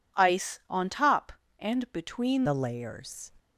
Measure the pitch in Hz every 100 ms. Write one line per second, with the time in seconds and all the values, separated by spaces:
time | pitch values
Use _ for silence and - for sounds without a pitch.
0 | _ - 185 185 - - _ 185 185 -
1 | 285 220 - - _ _ 208 247 240 170
2 | 160 - 247 269 254 139 127 120 117 -
3 | - - - - _